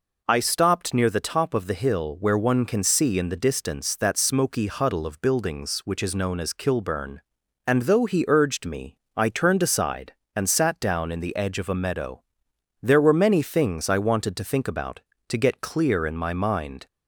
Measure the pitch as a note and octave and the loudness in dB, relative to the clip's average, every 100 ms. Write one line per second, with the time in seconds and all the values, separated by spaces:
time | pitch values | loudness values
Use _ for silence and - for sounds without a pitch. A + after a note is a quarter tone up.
0 | _ _ - A#2+ - - E3+ F3 - B2 | _ _ 0 0 2 2 4 2 0 2
1 | A#2 G2 - D#3+ E3 A2 F#2 F#2+ C3 F#2+ | 2 2 -2 -2 0 -2 -2 -2 0 0
2 | D#2 D2+ G#2 G#2 A2+ B2+ A#2 G#2+ F#2+ - | -4 -2 0 2 2 2 0 0 0 2
3 | D3+ F2+ F2+ F2 C3 C3+ - C#2+ - - | 2 0 -2 0 0 0 -6 -6 -6 -2
4 | G#2 - - C3 C3+ - G2+ - C#3 F2+ | 0 0 0 0 0 -2 -4 -2 -2 -2
5 | D#2 D2+ C3+ C3 F#2+ C#2+ D2 - - F#2+ | -4 -2 0 0 -2 -6 -6 -6 -4 -4
6 | F#2+ F#2+ F#2 F2 D#2+ - C#3 B2+ F2+ D2+ | -2 -2 -2 -2 -6 -4 -2 -2 -2 -6
7 | C#2 C2+ _ _ _ _ - B2+ A#2+ A3 | -8 -14 _ _ _ _ 0 0 4 2
8 | A#3+ F3+ - D3+ D3 - E2+ C#2+ C2 _ | 2 0 4 4 4 -2 -8 -10 -12 _
9 | _ - A2 - F3 F#3+ F3 - D#2 C2 | _ -2 -2 2 2 2 0 0 -2 -4
10 | C2 _ _ - F#2+ - D#3+ E3 G#2+ F2 | -12 _ _ -4 0 2 0 0 -2 0
11 | E2 E2+ F2 - G2+ F#2+ F#2+ F#2 F#2 D#2+ | -2 -4 -4 -2 -4 -4 -4 -2 -2 -4
12 | C2 B1+ _ _ _ _ _ _ A2 D3 | -6 -10 _ _ _ _ _ _ 2 6
13 | D3+ D#3+ G#3 F#3 C3+ E3 B2 D#2+ - G2 | 6 6 4 4 2 0 0 -2 0 0
14 | G#2 A2+ G#2 F2+ G2+ C#3 A#2+ D#2 C2+ - | 2 0 -2 -6 -4 -2 -2 -6 -8 -12
15 | _ _ _ A#2 B2+ - - D#3 D#3 F#2 | _ _ _ 0 0 0 -6 -2 2 2
16 | D#2+ E2 E2+ F2+ G#2 F#2+ D2 C2+ - _ | 0 -2 -4 -2 0 -2 -4 -12 -18 _